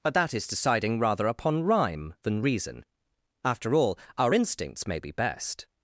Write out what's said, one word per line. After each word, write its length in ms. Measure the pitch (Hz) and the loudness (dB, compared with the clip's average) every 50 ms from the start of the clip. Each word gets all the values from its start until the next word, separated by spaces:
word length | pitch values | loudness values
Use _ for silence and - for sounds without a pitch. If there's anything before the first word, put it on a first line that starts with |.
| _ | _
But 100 | 156 135 | 0 0
that 200 | 180 175 156 127 | 0 0 0 -2
is 140 | 110 - | -4 -4
deciding 520 | - - - - 135 120 110 104 107 113 113 | -4 -4 -2 2 2 2 2 2 0 0 2
rather 280 | 117 110 104 - 107 | 2 2 2 2 2
upon 360 | 110 113 - - 160 151 160 165 | 0 0 0 0 0 0 2 2
rhyme 520 | 190 226 214 147 95 80 76 76 80 - _ - | 2 2 2 2 0 -2 -6 -8 -10 -12 _ -2
than 200 | 110 107 107 | -2 0 2
reason... 440 | 113 143 127 98 - - 60 60 - _ _ _ _ _ _ _ _ _ _ _ - | 2 0 0 0 -4 -6 -10 -14 -18 _ _ _ _ _ _ _ _ _ _ _ -2
After 280 | 131 120 - - 113 127 | -2 -2 0 0 2 4
all, 240 | 160 139 104 95 - - - - | 4 4 2 0 -4 -10 -12 -2
our 180 | - 127 120 160 | 2 2 4 4
instincts 540 | 240 240 - - - 85 69 53 - - | 4 2 0 -2 -4 -6 -8 -6 -8 -4
may 100 | 98 85 | -4 -4
be 140 | 80 71 73 | -4 -6 -8
best." 560 | - - 117 117 - - - - - - - _ _ _ | -4 -2 -2 -2 -2 -6 -8 -8 -8 -10 -14 _ _ _